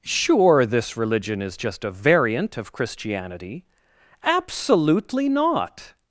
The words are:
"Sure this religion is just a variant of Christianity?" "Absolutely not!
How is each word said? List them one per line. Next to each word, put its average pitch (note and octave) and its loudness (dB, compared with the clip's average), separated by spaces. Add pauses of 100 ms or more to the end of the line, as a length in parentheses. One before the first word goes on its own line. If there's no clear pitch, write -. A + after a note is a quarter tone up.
"Sure F3+ 4
this A2+ -2
religion A2 -2
is G2 -6
just - -6
a G#2 -4
variant B2 0
of A2 -12
Christianity?" G2 -8 (580)
"Absolutely B3+ 0
not! C#4+ -2 (160)